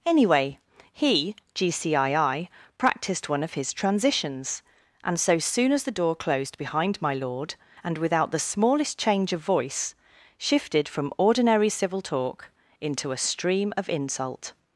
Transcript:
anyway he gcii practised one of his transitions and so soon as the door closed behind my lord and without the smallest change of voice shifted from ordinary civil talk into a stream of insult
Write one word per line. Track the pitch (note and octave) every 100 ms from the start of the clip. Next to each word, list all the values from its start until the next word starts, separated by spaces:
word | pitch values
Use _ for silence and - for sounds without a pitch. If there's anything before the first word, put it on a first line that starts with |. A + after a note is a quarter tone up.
anyway | E4+ E4 G#3+ D3 C3+ C#3 _ - -
he | - D4 F3 E3 - _
gcii | - F3+ - E3 D3 C3+ D3+ C#3+ C#3 F3+ - - -
practised | B3+ - - F3+ -
one | C#3+
of | D#3
his | - C3+
transitions | - G3 G3+ C4 - D3+ C3 C3 - _ _ _ _
and | - E3+
so | - E3+
soon | - - B3+
as | C#4+
the | -
door | G#3 E3+
closed | E3 - C3+ C#3 -
behind | C#3 D3+ F#3 G3+
my | D3+
lord | C3+ C3 B2 D#3 - _ -
and | F3 D#3+
without | D#3+ D#3+ -
the | D#3+ -
smallest | G#3 A3+ D4 D4 -
change | - G3 F#3
of | F3
voice | D#3 E3+ C3 - - - _ _ _ _
shifted | - C#4+ - D#3 D3
from | - C#3+ -
ordinary | G3 A#3 A#3+ G#3+ G#3
civil | - F#3+ F#3+
talk | - C3+ B2+ - - _ _ _
into | D3+ C#3 C#3+
a | C3
stream | - - F3+ F#3+ G3+
of | G3+ G3
insult | D#3+ C#3 - C3 - - _ _